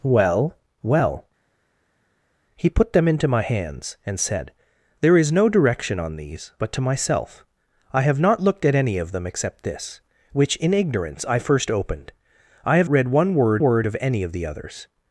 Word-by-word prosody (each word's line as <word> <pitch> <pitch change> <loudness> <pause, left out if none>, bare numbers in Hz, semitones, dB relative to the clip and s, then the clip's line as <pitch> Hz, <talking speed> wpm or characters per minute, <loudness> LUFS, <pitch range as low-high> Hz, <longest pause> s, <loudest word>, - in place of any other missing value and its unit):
"Well?" 135 +4 +2 0.2
"Well, - - 0 1.3
he 170 - +1
put 225 +5 +1
them 175 -4 +4
into 155 -1 +2
my 120 -3 +2
hands 90 - -5
and 100 -2 -6
said, - - -2 0.5
'There 165 +4 +6
is 155 -3 +4
no 200 +6 +5
direction 125 - +1
on 80 -1 -7
these 75 +1 -13
but 110 0 -5
to 135 - -4
myself, 130 +1 -2 0.5
I 130 - +2
have 145 0 +2
not 200 +7 +3
looked 195 -3 +1
at 140 - +4
any 130 -9 +1
of 85 0 -6
them 95 -2 -6
except - - -6
this, - - -9 0.3
which 140 0 +2
in 165 +4 0
ignorance 105 - -2
I 120 -1 +1
first 135 +1 0
opened; - - -5 0.5
I 155 +7 +4
have 180 -3 +3
read 140 -4 +3
one 155 +9 +2
word 110 -8 +2
word 115 -4 +3
of 110 - -3
any 130 -7 -2
of 85 - -6
the 85 -2 -6
others. 75 -2 -11
130 Hz, 185 wpm, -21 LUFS, 105-160 Hz, 1.3 s, There